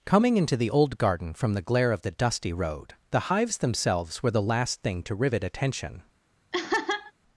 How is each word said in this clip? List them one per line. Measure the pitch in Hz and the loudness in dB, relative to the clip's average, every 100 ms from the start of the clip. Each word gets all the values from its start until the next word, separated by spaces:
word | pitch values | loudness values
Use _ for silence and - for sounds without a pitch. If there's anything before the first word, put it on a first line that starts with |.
Coming | - 196 247 | 4 4 6
into | 226 156 120 | 4 2 2
the | 117 | 2
old | 139 147 117 | 4 2 2
garden | 107 87 85 | 0 0 -6
from | 78 110 | -2 0
the | 101 | 0
glare | 87 123 123 | 0 2 2
of | 104 | 0
the | 101 | -4
dusty | 85 120 - - | -2 -2 0 -4
road, | 85 82 73 - - _ | -2 -4 -4 -12 -20 _
the | 131 - | -2 0
hives | 190 240 - | 0 0 0
themselves | 135 107 117 87 85 - | -2 0 0 0 -2 -2
were | 123 | 0
the | 107 | 2
last | 101 113 123 - | 2 0 0 -2
thing | - 90 | -4 -4
to | - | -4
rivet | 101 135 113 | -2 0 0
attention. | 92 - 135 - 76 - - _ _ _ _ 349 330 415 427 403 - _ _ | -4 -2 -4 -4 -10 -12 -20 _ _ _ _ -4 0 -2 0 -4 -6 _ _